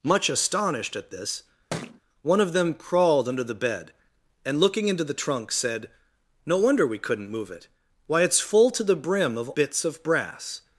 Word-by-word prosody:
Much - - +3
astonished - - 0
at - - -10
this, - - -6 0.8
one 180 +7 +4
of 185 -5 0
them 175 -3 +2
crawled 165 -7 +2
under 130 0 -2
the 120 -1 -7
bed, 100 - -4 0.5
and 135 +3 -2
looking 200 +3 +3
into 185 -4 0
the 145 -2 -5
trunk, 135 -6 -4
said: 115 -2 -1 0.6
'No 175 +3 +2
wonder 245 +8 +4
we 110 - -5
couldn't 100 0 -5
move 110 -3 -8
it, - - -16 0.4
why 165 +2 +3
it's 175 -1 +6
full 225 +4 +5
to 235 - -2
the 200 -3 +3
brim 180 - -1
of 120 +4 -6
bits 145 +1 0
of 165 0 -5
brass! 165 +1 -2
165 Hz, 185 wpm, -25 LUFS, 125-185 Hz, 0.8 s, it's